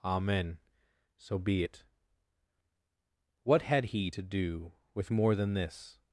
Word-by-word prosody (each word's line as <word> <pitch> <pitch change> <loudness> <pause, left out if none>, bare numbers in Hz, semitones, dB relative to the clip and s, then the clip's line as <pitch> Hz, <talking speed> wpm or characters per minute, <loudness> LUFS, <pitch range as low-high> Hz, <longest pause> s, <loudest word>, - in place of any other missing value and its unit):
"Amen, 95 -2 0 0.6
so 100 - -5
be 95 -1 +1
it:" 85 - -5 1.6
what 150 +5 +6
had 140 -3 +3
he 105 -5 -2
to 100 - -7
do 85 -3 -4 0.2
With 100 +1 -4
more 110 -1 +5
than 100 0 0
this? 90 -5 -5
100 Hz, 125 wpm, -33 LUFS, 90-105 Hz, 1.6 s, what